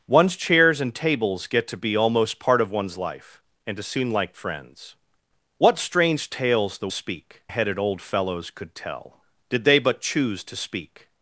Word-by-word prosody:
One's 180 +2 +6
chairs 165 -4 +5
and 125 -4 -3
tables 115 - -1
get 120 -1 0
to - - -8
be 110 -2 -2
almost 110 0 +1
part 125 -2 +3
of 110 - -2
one's 100 -4 -5
life 90 - -9 0.2
and 105 - -7
to 105 - -8
seem 125 +4 -3
like 100 -5 -2
friends. 65 -3 -11 0.6
What - - +6
strange 170 -4 +1
tales 120 -6 0
the 100 - -6
speak - - -9
headed 100 -3 -2
old 100 -2 -2
fellows 95 -4 -4
could - - -15
tell - - -12 0.3
did 125 -3 -1
they 145 0 +8
but - - 0
choose 115 - -2
to - - -14
speak! - - -9
110 Hz, 175 wpm, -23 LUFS, 100-135 Hz, 0.6 s, they